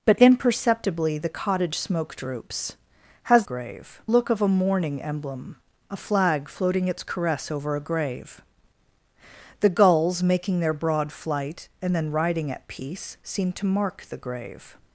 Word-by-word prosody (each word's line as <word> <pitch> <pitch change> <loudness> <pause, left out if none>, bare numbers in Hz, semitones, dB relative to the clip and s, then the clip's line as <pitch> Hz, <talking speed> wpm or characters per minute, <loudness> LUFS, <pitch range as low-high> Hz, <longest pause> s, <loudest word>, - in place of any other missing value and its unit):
But 215 0 +6
imperceptibly 230 -10 +5
the 170 - -3
cottage 180 -2 -1
smoke 165 -4 -3
droops, 130 -3 -6 0.5
has 240 -3 +6
grave 125 - -10
look 240 +1 +4
of 225 -3 +1
a 205 - +4
mourning 185 -7 +1
emblem, 145 -4 -7 0.3
a 200 - -7
flag 180 -10 +1
floating 185 -1 0
its 180 0 -4
caress 165 -6 -2
over 145 -1 -3
a - - -6
grave. 155 -4 -5 1.2
The 205 - +7
gulls, 175 -2 +5
making 180 0 +1
their 160 -2 +1
broad 155 -1 -1
flight 145 0 -5
and 180 -1 0
then 155 -2 -1
riding 160 -1 0
at - - -10
peace, 145 +9 -9
seem 185 -3 -2
to 200 - -6
mark 195 0 -1
the - - -9
grave. 125 -1 -10
170 Hz, 150 wpm, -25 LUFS, 150-195 Hz, 1.2 s, The